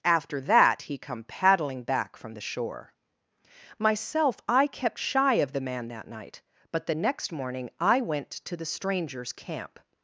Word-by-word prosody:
After 165 -5 +2
that, 215 - +6
he 145 - -6
come 125 -4 -9
paddling 150 - +3
back 130 +2 -2
from 110 -2 -12
the 105 - -12
shore. - - -6 0.8
Myself 220 +7 +2
I 260 +4 +5
kept 255 -5 -3
shy 270 -1 +3
of 140 - +2
the 140 - -3
man 125 -2 -5
that 115 -2 -11
night, 110 -3 -13 0.3
but 165 - -3
the 160 - 0
next 170 - -1
morning 130 -4 -5
I 205 +9 +5
went 150 - -3
to 175 - -7
the 165 -1 -8
stranger's 165 -7 -3
camp. - - -10
160 Hz, 165 wpm, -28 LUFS, 130-215 Hz, 0.8 s, that